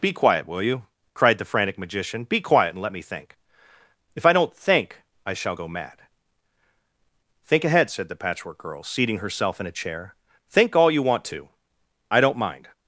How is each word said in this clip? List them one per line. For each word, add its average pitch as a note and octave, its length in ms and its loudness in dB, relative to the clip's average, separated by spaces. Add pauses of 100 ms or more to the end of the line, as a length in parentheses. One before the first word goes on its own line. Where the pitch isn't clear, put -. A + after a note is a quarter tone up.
"Be F#3+ 120 0
quiet, F#2 340 2
will F2+ 160 -6
you?" A#2+ 240 -4 (260)
cried A#2 240 6
the G2 80 -8
frantic G2+ 320 0
Magician; G2 460 -8
"be G#3+ 180 -2
quiet G#2 320 4
and F#2 80 -10
let G#2 100 -6
me F2+ 120 -12
think! - 340 -14 (800)
If D3+ 100 -10
I E3+ 80 6
don't F3 240 0
think D#3 460 0 (240)
I F#2+ 80 -6
shall F#2 200 -6
go E2+ 140 -8
mad." E2 300 -12 (1500)
"Think D#3 200 2
ahead," E3 260 2
said F#2+ 160 -8
the E2+ 80 -10
Patchwork F2 440 -8
Girl, D#2 260 -14
seating A2+ 340 -4
herself G2 400 -4
in A#2 80 -8
a G2+ 60 -10
chair. F2 420 -10 (340)
"Think A3+ 280 2
all E3 140 6
you D3 120 0
want B2 220 0
to. C#2+ 240 -12 (640)
I A#2+ 80 6
don't C3+ 160 4
mind." G2 320 -6 (200)